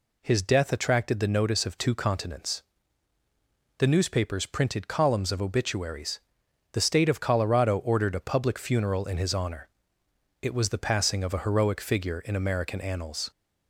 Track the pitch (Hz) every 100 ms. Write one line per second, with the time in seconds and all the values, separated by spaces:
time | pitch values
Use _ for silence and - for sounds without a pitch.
0 | _ _ - 113 92 131 139 127 - 123
1 | - 110 104 104 107 110 - - - 117
2 | 107 95 87 67 - - _ _ _ _
3 | _ _ _ _ _ _ _ _ 135 160
4 | 180 131 107 98 - - 135 110 - -
5 | 151 110 92 95 98 110 - 101 85 76
6 | 76 - _ _ _ _ _ 113 - 160
7 | 156 139 - 117 107 120 117 98 - 113
8 | 104 90 - 131 127 - - 120 101 95
9 | 101 87 92 98 90 80 - _ _ _
10 | _ _ _ _ 123 123 110 104 - 110
11 | - 98 92 92 107 104 107 98 - 110
12 | 90 82 - 101 95 92 87 95 95 92
13 | 80 73 - _ _ _